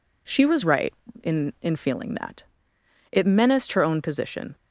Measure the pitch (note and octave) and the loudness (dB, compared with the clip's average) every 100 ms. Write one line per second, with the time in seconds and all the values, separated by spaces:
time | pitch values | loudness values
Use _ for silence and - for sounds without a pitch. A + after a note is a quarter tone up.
0 | _ _ - - C#4+ D#4+ E3+ C#3+ - _ | _ _ -4 2 2 2 2 2 0 _
1 | - - E3+ D#3+ C#3+ - E3+ D#3 - B2 | -20 -8 -4 -2 -4 -4 -4 -2 -2 -4
2 | - - G1+ - _ _ _ _ _ _ | -6 -8 -10 -14 _ _ _ _ _ _
3 | _ F#3+ F#3 G3 B3 C4+ - F#3+ D#3+ D#3+ | _ 0 4 4 4 2 0 0 2 0
4 | D#3+ C#3+ - - - C#3+ _ | -4 -6 -6 -8 -12 -14 _